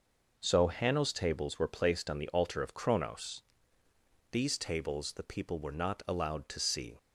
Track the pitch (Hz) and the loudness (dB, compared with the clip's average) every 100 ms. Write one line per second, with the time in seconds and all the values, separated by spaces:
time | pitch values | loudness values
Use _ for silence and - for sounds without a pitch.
0 | _ _ _ _ - 90 87 - 120 147 | _ _ _ _ 4 6 6 4 2 2
1 | 143 - 90 78 73 - 78 - 87 85 | 0 0 0 0 -2 0 -2 2 2 2
2 | - 73 73 87 87 78 67 - - 107 | -2 -4 0 2 2 0 -4 -2 2 2
3 | 64 55 - - _ _ _ _ _ _ | 2 -6 -10 -10 _ _ _ _ _ _
4 | _ _ _ 120 139 - - 82 76 73 | _ _ _ -2 0 -2 -2 -2 0 -2
5 | 76 - - - - 82 73 76 90 104 | -4 -8 -8 -6 -4 -4 -4 -2 -2 -2
6 | - 90 78 78 67 - - - 60 - | -2 0 0 -2 -6 -4 -2 -2 -6 -14
7 | _ | _